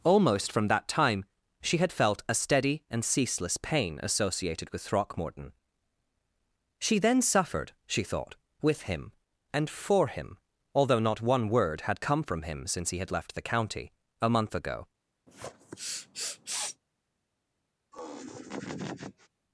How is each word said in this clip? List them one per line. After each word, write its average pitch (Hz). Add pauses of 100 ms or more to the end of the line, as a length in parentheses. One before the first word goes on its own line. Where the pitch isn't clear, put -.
Almost 175
from 107
that 104
time 113 (360)
she -
had 175
felt 107
a 117
steady 139
and 117
ceaseless -
pain 92
associated 90
with 90
Throckmorton. 85 (1300)
She 214
then 240
suffered, 160 (120)
she -
thought, - (260)
with 147
him, 76 (420)
and 147
for 185
him, - (360)
although 131
not 110
one 117
word 95
had -
come 151
from 82
him 73
since 87
he 90
had 92
left 85
the 82
county, 110 (300)
a 113
month 110
ago. 67 (4000)